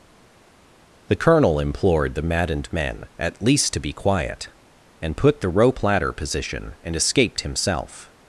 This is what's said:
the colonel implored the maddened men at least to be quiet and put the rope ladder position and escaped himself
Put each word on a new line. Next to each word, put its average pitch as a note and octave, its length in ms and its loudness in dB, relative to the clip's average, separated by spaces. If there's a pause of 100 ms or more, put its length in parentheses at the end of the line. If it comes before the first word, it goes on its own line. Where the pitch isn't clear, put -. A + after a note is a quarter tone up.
(1080)
the G#2+ 80 2
colonel C3 420 4
implored C#2+ 580 2
the D2+ 80 -4
maddened E2 500 -2
men B1 320 -4 (140)
at E2 220 -4
least C3+ 340 2
to - 40 -2
be C#2+ 140 -6
quiet - 560 -2 (520)
and D#2+ 160 -4
put D3 240 2
the G2 80 -2
rope A2 340 2
ladder F2+ 300 0
position B1 680 -8
and E2 120 -6
escaped - 460 0
himself - 720 -6 (180)